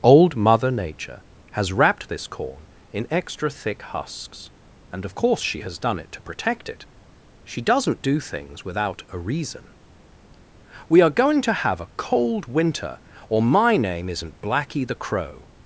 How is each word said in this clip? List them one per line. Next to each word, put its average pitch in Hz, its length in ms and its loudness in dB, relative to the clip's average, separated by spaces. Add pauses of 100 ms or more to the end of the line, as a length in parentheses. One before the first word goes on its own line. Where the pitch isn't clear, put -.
Old 147 320 8
Mother 113 360 4
Nature 87 500 -8 (300)
has 98 200 -2
wrapped 147 380 2
this - 160 -8
corn 69 420 -10 (240)
in 110 200 -6
extra 156 400 -4
thick - 320 -8
husks, - 680 -12 (440)
and 92 100 -8
of 98 100 -8
course 240 280 0
she - 180 -6
has 92 180 -10
done 110 220 -2
it 80 140 -14
to - 80 -18
protect - 480 -6
it. - 180 -14 (580)
She - 200 -10
doesn't 202 400 0
do 139 160 2
things 71 440 -10
without 98 480 -4
a 92 60 -10
reason. 127 520 -6 (1200)
We 170 140 8
are 165 80 6
going 269 340 2
to 226 100 0
have 110 280 -2
a - 160 -10
cold 240 480 -2
winter, 131 540 -2 (280)
or 110 140 2
my 196 360 4
name 90 320 -2
isn't 82 340 -10
Blacky 131 440 -2
the 120 80 -6
Crow." - 520 -6 (180)